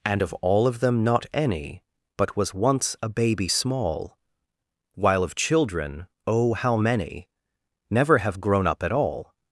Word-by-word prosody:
And 100 -1 0
of 95 - -2
all 100 +6 +2
of 120 -2 -2
them 120 -3 +2
not 120 +1 +2
any 110 - -3 0.3
But - - -1
was - - -1
once 130 +7 +1
a 115 - -4
baby 110 -4 -1
small; 130 -6 -1 0.8
While 95 -1 +2
of 85 - -8
children, 90 - -1 0.2
oh, 115 +2 +2
how 125 -1 0
many 110 0 -2 0.6
Never 125 +7 +5
have 100 -3 -4
grown 100 -1 +1
up - - -1
at - - -2
all. - - -2
110 Hz, 160 wpm, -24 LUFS, 95-120 Hz, 0.8 s, Never